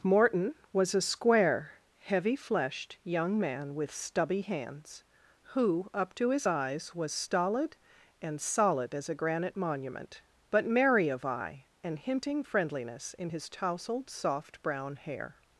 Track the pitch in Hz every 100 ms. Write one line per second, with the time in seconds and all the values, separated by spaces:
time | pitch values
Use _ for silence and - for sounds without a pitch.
0 | 190 196 226 185 202 320 _ 196 185 196
1 | - - 233 226 175 120 151 - _ _
2 | - 190 190 269 - 202 135 - - -
3 | 180 170 170 214 170 131 143 143 147 -
4 | - - 156 190 196 170 120 143 - -
5 | _ _ _ _ - 269 226 165 190 208
6 | 202 - 247 277 202 160 131 147 - 170
7 | 156 - - 185 180 233 311 - _ -
8 | - _ 170 151 - - 202 143 123 143
9 | 143 165 160 160 180 196 175 143 131 117
10 | - - _ _ _ 208 - 233 269 233
11 | 156 131 135 123 90 139 _ _ 180 160
12 | - 262 285 294 269 214 160 143 120 120
13 | - - 175 160 - - 185 175 - 240
14 | 262 - 170 139 - - 160 139 139 139
15 | - 127 120 - _